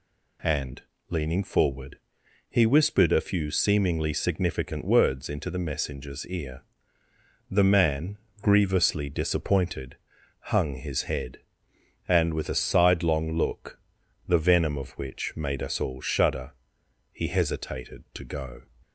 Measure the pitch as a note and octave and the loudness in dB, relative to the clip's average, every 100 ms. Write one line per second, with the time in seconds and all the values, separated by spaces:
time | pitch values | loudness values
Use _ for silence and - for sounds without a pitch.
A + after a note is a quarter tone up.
0 | _ _ _ _ E2+ D2 C2 A#1+ _ _ | _ _ _ _ -2 0 -2 -10 _ _
1 | _ E2+ D#2 F2 G2+ F2 D2+ C2+ C2+ - | _ -2 0 0 0 2 2 0 -10 -14
2 | _ _ _ _ _ A#2+ A2+ C#3+ D3 - | _ _ _ _ _ 2 4 4 2 2
3 | E2+ E2+ - F2+ D2+ - - G#2 F#2+ D#2+ | 4 2 0 -2 -2 -2 2 2 2 0
4 | D#2 D2+ - D#2+ F2+ - D#2+ D2+ C#2 A#2+ | -2 -2 -4 0 -2 -2 -4 -6 2 2
5 | E2 C2+ - D2 F2+ F2+ E2+ C#2+ - C#2 | 2 -2 -8 -6 -4 -4 -4 -4 -6 -8
6 | C#2+ C#2 - F2+ C2+ C2 _ _ _ _ | -10 -10 -6 -6 -6 -10 _ _ _ _
7 | _ _ _ _ _ G2 G2 G2+ E2+ C#2 | _ _ _ _ _ 4 6 6 4 0
8 | F2 G#2 _ - - G2+ F#2+ F#2+ - D#2 | -6 -8 _ -2 4 4 4 2 0 -2
9 | C#2+ C#2 D2+ D#2 - G2 F2 C#2 C2 - | -4 -4 -2 -4 0 0 0 -4 -10 -16
10 | _ _ _ _ - G#2+ D#2 C2 C#2+ C2+ | _ _ _ _ -2 0 0 -4 -6 -6
11 | - D2+ B1+ - _ _ _ _ _ _ | -4 -4 -4 -12 _ _ _ _ _ _
12 | - F2 E2 D#2 D2+ D#2 - F#2 F2+ E2+ | 2 2 4 0 -2 -4 0 4 4 4
13 | E2+ D#2 D#2+ D#2+ D2 - - - _ _ | 2 0 0 0 0 -2 -14 -18 _ _
14 | _ _ - F2 E2 F2 D#2 C#2+ C2 - | _ _ 0 2 4 4 2 -2 -6 -8
15 | C2+ - - - D2 C#2 C2+ - C#2+ C2 | -8 -8 -8 -4 -4 -4 -6 -4 -4 -4
16 | - - E2 C#2 C2 _ _ _ _ _ | -6 2 2 0 -10 _ _ _ _ _
17 | _ - D#2+ F#2+ D#2 D2 - C2 B1 A#1+ | _ -6 -2 0 0 -2 -6 -10 -10 -16
18 | - - C2 D2+ C2 A#1+ - _ _ | -16 -14 -8 -6 -8 -12 -18 _ _